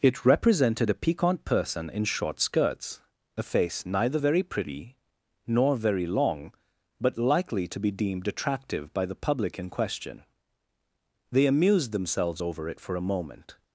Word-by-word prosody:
It 130 -3 +4
represented 130 - +5
a 105 - +3
piquant 175 +1 0
person 80 0 -1
in 105 +1 -2
short - - -2
skirts; - - 0 0.4
a - - -2
face 85 -1 -1
neither 115 +10 +1
very 155 +4 +3
pretty 100 - -7 0.5
nor 125 +5 +3
very 105 -7 0
long, 80 -4 -1 0.5
but 125 -2 +1
likely 120 - +1
to - - -8
be 105 +1 0
deemed 95 -2 -3
attractive 135 - -3
by 95 -1 0
the 95 +1 -7
public 135 -9 -2
in 90 -1 -6
question. - - -5 1.1
They 135 +3 +5
amused 155 - +4
themselves 90 -4 -1
over 85 -2 -4
it - - -9
for 90 - -6
a - - -2
moment. 90 -4 -5
105 Hz, 155 wpm, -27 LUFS, 90-135 Hz, 1.1 s, represented